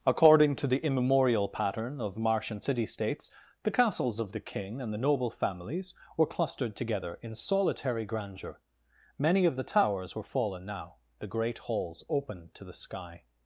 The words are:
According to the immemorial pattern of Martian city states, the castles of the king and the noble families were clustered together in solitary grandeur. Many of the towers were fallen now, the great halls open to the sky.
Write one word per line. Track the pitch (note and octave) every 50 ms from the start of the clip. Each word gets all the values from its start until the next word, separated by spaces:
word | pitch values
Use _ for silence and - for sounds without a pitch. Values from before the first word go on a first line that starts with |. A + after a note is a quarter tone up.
| _
According | C3 B2 - E3 D#3 D#3 D3+ D3+ D3 C#3
to | - -
the | C3 B2+ C#3 -
immemorial | D3 C3+ C3 B2 C3 C3+ C3+ C3 B2+ A#2 G#2 G2+
pattern | G2 - - G#2+ G2 - A2+ A2+ B2 D3 C#3
of | A#2 G2+ F#2
Martian | G#2+ A2+ A2+ A2+ A2 - - A2 G2+
city | - - C3 A#2+ A2+
states, | - - - A2 A2 A2 - - - - - - - _ _ _
the | G#3
castles | - - B3 A3 - - D3 B2 G#2 G#2+
of | A2 F#2+
the | G2 G#2+
king | - - - A2+ G2 F#2+ A2 C#3
and | B2+ A2
the | G#2+
noble | G#2+ A#2+ C#3+ D3 C3 B2+ A#2
families | - _ B2 G#2 F2+ F2+ F2 G2+ D3 F#3 F#3+ - - - - - -
were | - D#3+
clustered | D#3 - - E3 D3 - - C3 A2+ G#2
together | - A#2 A2 A2 G2 F2+ F2 E2+ -
in | - A2+ A2+
solitary | - - - G3 G3 G3 F3 B2 - - C3+ A#2+ A#2 A2
grandeur. | G2+ A2+ A2 G2+ G2 F#2+ - - E2 D2+ _ _ _ _ _ _ _ _ _ _ _ _ -
Many | C3+ D#3+ F#3 F#3+ F3+
of | E3+ C3
the | B2 C3
towers | - - G#3 C3 G#2+ G2+ F#2 F#2 F2+ -
were | A2 G#2
fallen | - - C#3 A#2 G#2 F#2+ F2+ F#2
now, | G2+ G#2 F#2 E2 F2 - _ _ _ _ _
the | A2
great | G2 G2+ A2+ A2+ A#2+ A#2 -
halls | - - A#2 G#2 F#2 E2+ E2 - - -
open | D#3 C#3+ C#3 - G2+ F2 E2+ E2 _
to | - G2
the | F#2 F2+
sky. | - - - - F#2 F2+ F2 E2+ E2+ _ _ _ _ _